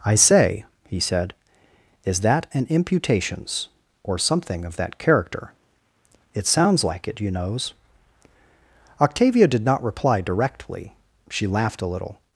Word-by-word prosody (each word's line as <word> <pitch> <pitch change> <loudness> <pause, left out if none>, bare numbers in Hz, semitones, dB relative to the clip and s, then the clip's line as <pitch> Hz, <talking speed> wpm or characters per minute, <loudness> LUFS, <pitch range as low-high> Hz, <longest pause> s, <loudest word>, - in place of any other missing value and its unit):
"I 105 +1 +3
say," 110 - +6 0.2
he 95 - -7
said, 90 0 -1 0.7
"is 95 -1 -1
that 110 +9 +2
an 135 -3 -1
imputations, 165 - -1 0.3
or 95 -3 -4
something 155 - -1
of 85 -1 -12
that - - -6
character? - - 0 0.8
It 105 -3 -5
sounds 170 - +4
like 85 +3 -5
it, 115 - -8
you 105 -2 -4
knows." 95 +8 -5 1.3
Octavia 225 - +5
did 120 -7 -1
not 130 -1 +1
reply 115 0 0
directly. 90 0 -5 0.3
She 105 - -3
laughed 105 +2 -2
a 95 - -4
little. 90 +1 -9
110 Hz, 135 wpm, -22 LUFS, 95-155 Hz, 1.3 s, say